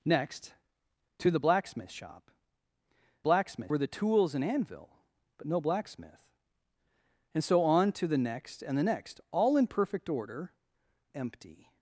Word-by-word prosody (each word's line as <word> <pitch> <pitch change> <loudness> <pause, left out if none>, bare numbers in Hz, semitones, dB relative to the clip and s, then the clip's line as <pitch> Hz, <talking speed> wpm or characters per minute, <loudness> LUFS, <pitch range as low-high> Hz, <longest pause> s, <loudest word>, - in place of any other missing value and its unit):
Next, - - 0 0.7
to 180 - +4
the 160 - +1
blacksmith 175 +6 +1
shop: - - -15 0.9
blacksmith 170 -1 +1
were 150 0 +1
the 140 - 0
tools 205 -6 +2
and 135 0 -1
anvil, 255 - -4 0.4
but - - -14
no 175 +3 0
blacksmith. 150 - -5 1.0
And 155 -1 -1
so 175 -2 +5
on 175 +5 +5
to 180 - -3
the 150 -4 +1
next 120 -1 -5
and 135 - -3
the 145 - +2
next, 225 +1 -3
all 255 +7 +4
in 260 -4 +5
perfect 200 -4 -2
order, 160 +3 -6 0.6
empty. 125 -4 -11
170 Hz, 140 wpm, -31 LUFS, 145-200 Hz, 1.0 s, so